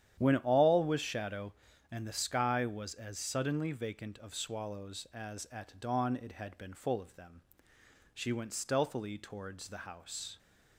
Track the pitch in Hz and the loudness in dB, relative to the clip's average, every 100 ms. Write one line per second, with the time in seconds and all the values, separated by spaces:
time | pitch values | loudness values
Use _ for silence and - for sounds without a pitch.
0 | _ - 131 135 123 131 156 175 156 151 | _ 2 4 4 6 8 10 8 4 0
1 | - 117 104 101 101 - - - _ 113 | 0 -2 -4 -4 -8 -12 -20 -20 _ -8
2 | 110 - - 127 123 123 120 104 104 - | -6 -4 0 2 4 4 0 -4 -8 -10
3 | 107 101 - 131 135 147 160 135 113 104 | -10 -8 -2 0 2 2 0 -2 -4 -4
4 | 107 98 110 - - 110 107 101 98 95 | -10 -10 -10 -8 -4 -4 -4 -6 -8 -10
5 | - 113 110 107 - 113 101 95 120 123 | -10 -10 -8 -8 -8 -10 -12 -8 2 4
6 | 123 123 117 - 101 - 95 92 143 117 | 4 2 -2 -8 -8 -8 -12 -2 2 2
7 | 87 - 87 85 _ - _ - - - | 0 -16 -18 -20 _ -20 _ -20 -20 -20
8 | - - 123 117 110 - - 135 151 123 | -18 -6 -2 -2 -2 -6 0 2 2 -2
9 | 104 104 - 104 98 95 - 101 - 85 | -4 -8 -10 -10 -10 -10 -12 -10 -10 -14
10 | - - - - _ _ _ | -12 -10 -10 -12 _ _ _